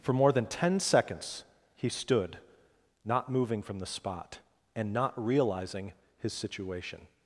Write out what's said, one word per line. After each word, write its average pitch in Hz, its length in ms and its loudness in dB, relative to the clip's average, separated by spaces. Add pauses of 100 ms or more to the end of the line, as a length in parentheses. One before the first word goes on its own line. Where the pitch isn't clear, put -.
For 135 120 0
more 135 180 6
than 123 160 2
ten 180 320 0
seconds - 640 2 (320)
he - 120 -4
stood, 98 520 0 (640)
not 120 240 0
moving 117 320 0
from 101 180 -8
the 92 60 -6
spot - 540 -10 (360)
and 107 160 -2
not 123 220 0 (100)
realizing 98 680 0 (240)
his 110 160 -4
situation. 90 760 -8 (180)